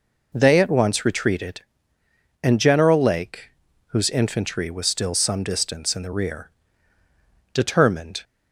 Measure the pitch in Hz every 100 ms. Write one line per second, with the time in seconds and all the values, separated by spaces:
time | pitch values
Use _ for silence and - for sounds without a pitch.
0 | _ _ _ 117 135 160 190 139 104 -
1 | 117 - 117 90 92 - _ _ _ _
2 | _ _ _ _ 131 117 143 143 160 160
3 | 127 85 90 - - _ _ _ _ 117
4 | 101 135 113 - 98 - 82 90 85 -
5 | 95 87 - 98 95 90 - 80 80 92
6 | 90 98 92 78 - _ _ _ _ _
7 | _ _ _ _ _ - 123 - 131 85
8 | 82 - - _ _